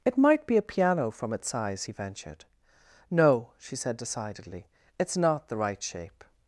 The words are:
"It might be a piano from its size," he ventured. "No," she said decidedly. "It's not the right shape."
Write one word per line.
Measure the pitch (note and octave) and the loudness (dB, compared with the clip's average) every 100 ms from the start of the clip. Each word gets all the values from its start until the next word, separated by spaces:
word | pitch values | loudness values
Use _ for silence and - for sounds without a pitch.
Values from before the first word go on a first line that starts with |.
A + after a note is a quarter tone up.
"It | - B3+ | 0 4
might | C#4+ D4+ - | 6 4 4
be | A3+ | 0
a | |
piano | - - F3+ F3+ A2+ | 0 2 2 2 -2
from | - A2 | -4 -6
its | A2 - | -4 -4
size," | B2 G#2 F#2+ | -4 -4 -4
he | - | -8
ventured. | G#2+ G2 F#2+ D#2 D2+ - _ _ _ _ _ _ | -8 -8 -10 -14 -16 -20 _ _ _ _ _ _
"No," | E3+ D#3 B2 A#2 _ | 4 6 4 0 _
she | - | -12
said | C3 B2+ A#2 | -6 -4 -4
decidedly. | A#2 - G#2+ G2+ - F2+ - _ _ - | -6 -8 -8 -10 -14 -14 -16 _ _ -6
"It's | F#3 F3+ | -4 2
not | E3+ D3+ _ | 2 2 _
the | A2 | -2
right | G#2 G2 | -2 -2
shape." | - F2+ E2+ _ - _ | -8 -10 -12 _ -20 _